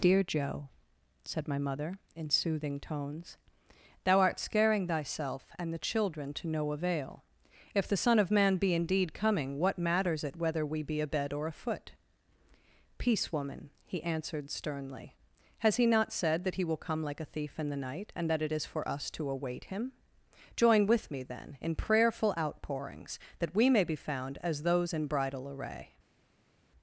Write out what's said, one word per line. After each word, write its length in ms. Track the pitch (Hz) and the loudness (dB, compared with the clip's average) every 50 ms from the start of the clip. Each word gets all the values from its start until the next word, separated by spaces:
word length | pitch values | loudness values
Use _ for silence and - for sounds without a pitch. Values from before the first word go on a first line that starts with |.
'Dear 220 | - 180 190 196 190 | 6 6 6 4 2
Joe,' 460 | - - 147 143 143 147 147 147 135 _ _ _ _ _ _ _ _ _ _ _ | 0 -2 -2 -2 -2 -4 -6 -8 -12 _ _ _ _ _ _ _ _ _ _ _
said 240 | - - 170 147 | -6 -6 -6 -4
my 120 | - 143 143 | -2 -2 -2
mother, 400 | 143 139 135 143 147 165 190 196 _ _ - | -2 -2 -4 -4 -4 -6 -6 -10 _ _ -12
in 160 | 165 156 151 | -10 -4 -2
soothing 480 | - - - 165 160 151 147 147 143 143 | -2 0 0 0 -2 0 -2 -4 -4 -6
tones, 580 | - - 156 147 143 143 147 165 170 - - _ _ - _ _ _ _ - - - - - _ _ | -6 -6 -4 -4 -4 -6 -8 -8 -12 -14 -18 _ _ -20 _ _ _ _ -20 -20 -20 -20 -20 _ _
'thou 160 | 185 185 196 | 4 4 6
art 200 | 190 180 - - | 4 4 2 -2
scaring 480 | - - - 214 220 220 214 202 185 | -8 -2 2 2 4 4 4 2 0
thyself 640 | 165 165 156 143 - - - 147 135 127 135 - - - - | 0 -2 -2 -2 -4 -6 -4 -4 -4 -4 -6 -10 -14 -8 -6
and 120 | 175 165 | -4 -4
the 140 | 165 160 - | -4 -4 -4
children 480 | - - 226 214 185 156 156 143 139 147 | -2 0 0 0 0 -2 -4 -8 -6 -6
to 140 | - - | -4 -4
no 240 | 165 156 156 151 147 | -2 0 0 0 -2
avail. 520 | 151 147 165 180 175 156 131 - - - _ _ _ _ _ _ _ - - - - | -2 -2 -2 0 0 -2 -2 -6 -10 -16 _ _ _ _ _ _ _ -20 -20 -2 -2
If 120 | 202 190 | -2 0
the 80 | - 202 | 2 0
Son 220 | 180 - 240 233 | 2 4 4 6
of 140 | 220 196 165 | 4 4 4
Man 260 | 208 202 202 196 190 | 4 4 4 4 4
be 160 | 175 202 190 175 | 2 2 2 2
indeed 400 | 170 170 160 185 196 185 165 - | 2 2 2 2 0 0 0 -2
coming, 460 | - 208 220 214 170 135 135 139 139 | -2 0 0 2 2 0 -2 -2 0
what 180 | 165 190 - | 0 0 0
matters 460 | - 175 170 170 185 190 180 160 151 - | 0 0 0 0 0 0 0 -2 -2 -4
it 120 | 143 - | -6 -4
whether 300 | 170 170 165 156 160 156 | -2 -2 -2 0 0 -2
we 160 | 143 156 156 | -2 -2 -4
be 200 | 151 139 156 151 | -2 -2 -2 -2
abed 320 | 151 143 - 147 143 143 147 | -2 0 0 -2 -2 -2 -4
or 120 | 147 151 | -4 -4
afoot?' 460 | 160 156 - - 247 202 - _ - - _ _ _ _ _ _ _ _ _ _ _ - _ _ _ _ _ _ _ _ | -6 -8 -6 -4 -4 -4 -4 _ -18 -20 _ _ _ _ _ _ _ _ _ _ _ -20 _ _ _ _ _ _ _ _
'Peace, 340 | _ - 247 233 - - - | _ 2 2 2 2 0 -2
woman,' 380 | - 147 143 139 131 127 139 139 _ _ _ | -2 -4 -4 -4 -8 -10 -14 -16 _ _ _
he 160 | _ - 175 | _ -6 -4
answered 480 | - 170 160 160 - - - 151 139 143 | -2 -2 -2 -2 -4 -4 -6 -6 -6 -6
sternly; 640 | - - - - 143 139 139 135 135 117 - 131 _ _ - _ _ _ _ _ _ _ | -8 -6 -4 -4 -6 -4 -8 -8 -10 -12 -14 -16 _ _ -20 _ _ _ _ _ _ _
'has 160 | - 220 208 | 4 4 6
He 100 | - 240 | 6 6
not 260 | 233 226 220 214 - | 6 6 4 2 2
said 340 | - - - 160 160 175 180 | -2 0 2 2 0 2 0
that 100 | 190 - | -2 0
He 80 | 180 180 | 0 0
will 140 | 160 160 | 0 0
come 260 | - - - 160 160 156 | -2 -2 -4 -2 -2 -2
like 160 | 147 147 - | -4 -4 -6
a 120 | 156 - | -8 -6
thief 280 | - 156 151 147 - - | -4 -6 -6 -4 -4 -4
in 100 | 151 147 | -2 -2
the 80 | 143 | -2
night, 340 | 143 135 127 131 165 214 - - | -2 -4 -4 -6 -8 -8 -8 -4
and 120 | - 170 | -4 0
that 140 | 160 160 147 | 0 0 0
it 100 | 156 151 | 0 -2
is 140 | 151 156 - | -2 -2 -4
for 220 | - - 156 - - | -4 -4 -4 -2 -2
us 220 | 139 147 - - | -4 -4 -6 -8
to 180 | - - 151 139 | -6 -4 -4 -2
await 360 | 135 131 139 123 127 127 - | -2 -2 -4 -6 -6 -8 -8
Him? 260 | - - 202 240 262 - _ _ _ _ _ _ _ - - - - - | -8 -6 -4 -4 -6 -8 _ _ _ _ _ _ _ -20 -20 -20 -12 2
Join 320 | - 233 233 220 214 208 | 6 6 8 8 8 6
with 240 | 196 233 226 - - | 6 4 2 2 -4
me, 100 | 147 131 | -8 -8
then, 380 | 127 - 123 - - - 139 - | -6 -8 -8 -10 -10 -12 -12 -4
in 140 | - 165 165 | -2 -2 0
prayerful 580 | - - - 214 220 226 233 - - - 214 - | 0 2 4 4 6 6 4 2 2 0 0 2
outpourings 840 | 165 160 151 - - - - 143 135 139 - 73 78 - - - - - - - | 0 -2 -2 -4 -6 -6 -6 -6 -6 -6 -8 -10 -12 -12 -12 -12 -12 -12 -20 -6
that 160 | - 170 165 - | -4 -4 0 2
we 160 | 202 240 262 | 4 6 6
may 140 | 262 220 175 | 6 4 4
be 120 | 160 156 | 2 -2
found 440 | - - - 143 131 131 135 139 - | -4 -4 -6 -4 -4 -4 -6 -8 -4
as 220 | - 175 156 143 147 | -2 -2 -2 0 2
those 320 | 175 175 175 175 170 - | 2 2 2 2 0 -2
in 100 | 156 151 | -2 -2
bridal 420 | 139 151 139 135 135 135 131 131 | 0 0 0 0 -2 -4 -6 -8
array. 460 | 139 139 135 120 - - 123 - - _ _ _ _ _ _ _ _ _ _ _ _ _ _ _ _ _ - | -8 -8 -8 -8 -8 -8 -10 -12 -16 _ _ _ _ _ _ _ _ _ _ _ _ _ _ _ _ _ -20